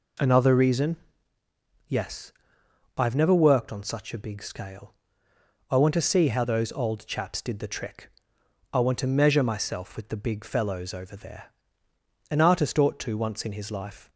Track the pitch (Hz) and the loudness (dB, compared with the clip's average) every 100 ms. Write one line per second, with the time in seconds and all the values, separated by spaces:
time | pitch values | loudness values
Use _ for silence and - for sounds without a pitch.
0 | _ - 131 127 127 127 131 123 151 170 | _ -2 4 6 6 6 4 2 -2 -4
1 | _ _ _ _ _ _ _ _ _ 123 | _ _ _ _ _ _ _ _ _ -4
2 | 98 - - _ _ _ _ _ _ - | -4 -12 -16 _ _ _ _ _ _ -2
3 | 120 131 160 180 151 131 - 101 - 110 | 0 2 4 6 6 4 0 -10 -8 -10
4 | - 107 107 101 - - 98 95 98 _ | -8 -10 -8 -10 -12 -12 -12 -12 -18 _
5 | _ _ _ _ _ _ _ 131 151 170 | _ _ _ _ _ _ _ 2 2 2
6 | - 185 156 113 123 113 113 - 113 110 | 0 2 2 2 0 0 -2 -2 -4 -4
7 | - - 98 - - 104 104 - - - | -6 -8 -8 -8 -8 -6 -8 -8 -10 -12
8 | - _ _ _ _ _ _ 131 123 123 | -20 _ _ _ _ _ _ 0 0 0
9 | 131 135 147 143 123 104 - 92 90 - | 0 4 4 4 0 -2 -6 -8 -8 -12
10 | - 107 117 107 - 127 104 92 90 92 | -8 -6 -4 -6 -4 -4 -2 -4 -8 -10
11 | 92 101 82 78 - _ _ _ _ _ | -12 -14 -16 -16 -18 _ _ _ _ _
12 | _ _ _ 151 165 180 147 - 143 - | _ _ _ 4 4 4 2 4 2 0
13 | - 107 110 104 113 101 104 104 92 - | -6 -2 -4 -4 -8 -8 -8 -8 -8 -14
14 | - | -20